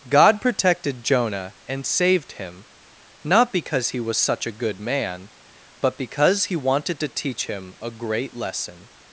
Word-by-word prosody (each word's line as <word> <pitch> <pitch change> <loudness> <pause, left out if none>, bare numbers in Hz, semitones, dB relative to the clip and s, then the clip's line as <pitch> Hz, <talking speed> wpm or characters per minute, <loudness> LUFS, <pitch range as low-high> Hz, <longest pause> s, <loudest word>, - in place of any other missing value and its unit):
God 205 - +7
protected 175 - +1
Jonah 110 -7 0
and 135 +1 -5
saved 180 -3 +2
him, 90 0 -12 0.6
not 225 +10 +4
because 155 - 0
he 125 - -4
was 115 -1 -2
such - - +2
a 115 - -4
good 110 -2 -4
man, 100 -5 -4 0.5
but - - 0
because 150 - +2
he 185 -4 -2
wanted 145 +3 -1
to 150 - -1
teach 125 -2 -3
him 95 -2 -8
a 115 - -6
great 115 +2 -4
lesson. 115 -5 -6
130 Hz, 160 wpm, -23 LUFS, 110-160 Hz, 0.6 s, God